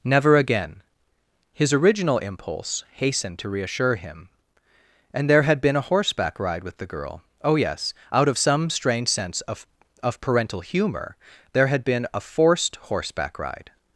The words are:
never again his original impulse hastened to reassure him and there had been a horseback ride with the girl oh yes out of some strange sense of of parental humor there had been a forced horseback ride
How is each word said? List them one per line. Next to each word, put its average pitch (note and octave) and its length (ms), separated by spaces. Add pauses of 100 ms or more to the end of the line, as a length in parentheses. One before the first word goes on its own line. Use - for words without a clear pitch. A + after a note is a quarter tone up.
never C#3+ 320
again A2+ 460 (720)
his D3 200
original E3+ 440
impulse - 680 (100)
hastened A2+ 460
to G#2+ 100
reassure G2 460
him E2 340 (840)
and C#3+ 160
there D3 140
had C#3+ 180
been C#3+ 140
a C#3+ 60
horseback F3+ 580
ride F2 240
with F2+ 140
the F#2+ 80
girl D#2+ 380 (200)
oh D#3 120
yes F#2+ 380 (200)
out C#3+ 160
of C3 100
some D#3 340
strange A#2+ 380
sense F2+ 340
of - 240 (360)
of A#2+ 180
parental A#2 400
humor F3 560 (360)
there C3 160
had C3+ 140
been B2 300
a G2+ 80
forced - 560
horseback - 640
ride - 320 (240)